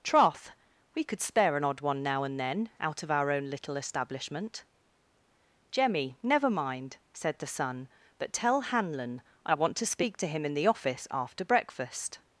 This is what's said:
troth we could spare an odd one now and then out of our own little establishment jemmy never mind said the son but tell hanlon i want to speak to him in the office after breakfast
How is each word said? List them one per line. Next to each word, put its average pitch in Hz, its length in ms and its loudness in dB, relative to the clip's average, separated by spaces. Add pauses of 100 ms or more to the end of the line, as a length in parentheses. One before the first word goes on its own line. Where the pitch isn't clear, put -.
troth - 480 6 (440)
we 320 80 -2
could - 180 -6
spare 185 340 4
an 147 80 2
odd 143 180 0
one 139 200 0
now 139 220 0
and 139 160 -2
then 156 300 -2 (100)
out - 240 -4
of 156 80 -4
our 143 180 2
own 139 220 0
little 143 260 -6
establishment 139 840 -6 (1040)
jemmy 170 540 0
never 277 260 2
mind 135 480 -4 (160)
said - 240 -4
the - 80 -6
son 131 420 -4 (300)
but - 160 -6
tell 254 280 2
hanlon 143 600 -2 (240)
i 165 80 2
want 151 240 2
to 226 140 -2
speak 240 260 -2
to 190 100 0
him 151 160 -2
in 147 120 -2
the 147 100 2
office 139 460 0
after 131 340 -4
breakfast - 720 -2 (240)